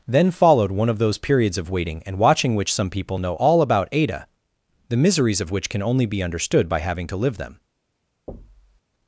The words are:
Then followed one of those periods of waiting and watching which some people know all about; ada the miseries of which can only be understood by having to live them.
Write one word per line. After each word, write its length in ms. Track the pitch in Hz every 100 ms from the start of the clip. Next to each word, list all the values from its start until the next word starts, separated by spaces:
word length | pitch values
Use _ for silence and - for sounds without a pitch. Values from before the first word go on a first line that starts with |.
| -
Then 240 | 131 180
followed 400 | - 170 139 101
one 180 | 98 117
of 80 | 104
those 200 | 110 101
periods 400 | - 139 107 87
of 120 | 87
waiting 320 | 92 85 80
and 120 | 98 92
watching 380 | 117 156 135
which 180 | 107 95
some 160 | - 95
people 280 | 98 90 95
know 180 | 90
all 280 | 85 131 165
about; 260 | 131 107 90
ada 360 | 143 147 71 - _ _ _ _ _ _
the 80 | 120
miseries 440 | 170 170 120 101
of 100 | 78
which 180 | 95 -
can 140 | 107
only 240 | 101 131 117
be 160 | 101
understood 460 | 90 85 - 160 87
by 100 | 82
having 280 | 87 87 85
to 80 | 90
live 220 | 131 110
them. 200 | - - _ _ _ _ _ _ - - - - _ _ _ _